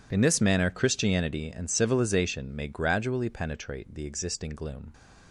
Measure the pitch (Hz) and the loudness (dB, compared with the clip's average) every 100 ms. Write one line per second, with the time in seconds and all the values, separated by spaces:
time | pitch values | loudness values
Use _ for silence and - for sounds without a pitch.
0 | - 98 139 - 98 95 90 - 135 - | 0 4 4 6 4 4 2 2 0 2
1 | 107 92 80 76 78 - 87 - 113 127 | 2 2 0 -2 -6 -8 -4 2 4 4
2 | 117 95 87 - 65 71 73 71 80 95 | 4 2 2 -2 -8 -6 -8 -2 0 2
3 | 123 127 117 - 80 73 - 67 - 78 | 0 -2 -4 -4 -6 -6 -8 -10 -10 -8
4 | 73 71 87 - 80 76 78 65 - - | -8 -6 -6 -6 -8 -6 -8 -8 -14 -18
5 | - - - | -20 -20 -20